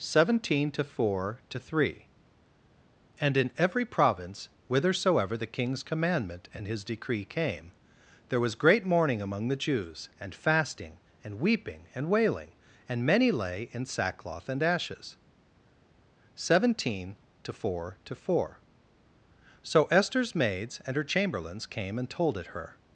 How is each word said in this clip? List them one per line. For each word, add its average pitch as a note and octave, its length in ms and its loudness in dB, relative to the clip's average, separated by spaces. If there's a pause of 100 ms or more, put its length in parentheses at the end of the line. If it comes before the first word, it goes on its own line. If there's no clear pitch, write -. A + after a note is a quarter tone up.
Seventeen D#3 680 4
to C#3+ 120 -4
four G#2 640 -2
to B2+ 100 -8
three C3+ 500 -2 (1080)
And C#3+ 180 2
in B2+ 180 2
every F#3 300 0
province, G2+ 640 0 (160)
whithersoever C#3 720 2
the A2 160 -6
king's B2+ 300 -4
commandment D#3 720 -2
and A2 100 -8
his G2+ 180 -4
decree A2 400 -4
came, F#2 500 -6 (560)
there B2+ 100 2
was A#2+ 160 0
great F#3+ 280 6
mourning E3 380 2
among G2+ 280 -2
the C#3 120 -2
Jews, F#2+ 480 -2 (100)
and G2 140 -10
fasting, B2+ 680 -2 (240)
and G#2 160 -10
weeping, A#2+ 540 -2
and C#3+ 160 -4
wailing; F3+ 460 0 (340)
and A#2+ 160 -2
many A#3 260 4
lay G2+ 420 -2
in A#2 120 -4
sackcloth F2 640 -4
and C3 140 -2
ashes. - 540 -4 (1160)
Seventeen C3+ 840 0 (260)
to A2+ 100 -8
four F2+ 520 -4
to B2+ 100 -10
four - 480 -2 (1000)
So - 300 4
Esther's G#3 420 2
maids A2 540 -2
and B2+ 80 -6
her D3+ 80 -2
chamberlains A2 640 -4
came G2+ 320 -6
and B2+ 100 -6
told C#3+ 300 -2
it - 180 -12
her. E2 240 -12 (140)